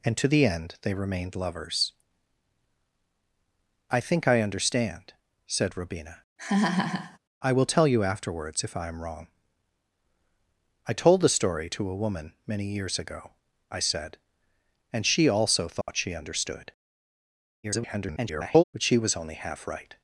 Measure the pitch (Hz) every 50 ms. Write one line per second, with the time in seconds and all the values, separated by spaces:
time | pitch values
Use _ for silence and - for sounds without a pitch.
0 | - 123 110 - - 135 151 151 139 107 85 82 80 85 - - - 104 98 98
1 | 98 98 95 90 90 92 90 95 92 87 82 82 78 85 - - - - _ _
2 | _ _ _ _ _ _ _ _ _ _ _ _ _ _ _ _ _ _ _ _
3 | _ _ _ _ _ _ _ _ _ _ _ _ _ _ _ _ _ _ - 123
4 | - - 175 170 - 139 123 117 107 101 95 92 - - - 123 120 98 80 -
5 | - - - _ _ _ _ _ _ - - - 117 92 - 92 90 - - 85
6 | 76 82 82 - _ _ _ _ - - 202 196 214 - 175 185 - - - -
7 | - - - _ _ _ _ _ - 131 127 127 131 - - 175 160 147 123 113
8 | 101 95 92 - - 104 85 82 78 78 78 - - - - 92 85 82 82 82
9 | 82 82 80 80 82 _ _ _ _ _ _ _ _ _ _ _ _ _ _ _
10 | _ _ _ _ _ _ _ _ _ _ _ _ _ _ _ _ _ - 113 -
11 | - 160 185 190 175 139 - - - 95 85 78 82 85 - - 104 95 92 98
12 | 110 107 98 82 78 80 _ _ _ - 107 101 101 101 101 101 98 90 - -
13 | 82 - 82 82 - - _ _ _ _ _ _ _ _ - 92 - - - 82
14 | 78 78 - _ _ _ _ _ _ _ _ _ _ _ _ _ _ _ - 113
15 | 107 - - - 160 139 101 107 110 - - - 87 82 - - - - - -
16 | - 95 87 80 80 82 82 - - - - - - - _ _ _ _ _ _
17 | _ _ _ _ _ _ _ _ _ _ _ _ - 107 101 113 120 - - 104
18 | 95 95 78 - 123 104 80 76 71 - - 160 175 _ - 120 - - 123 120
19 | 110 101 - 90 82 78 78 - - 87 76 - - - 80 - - _ - _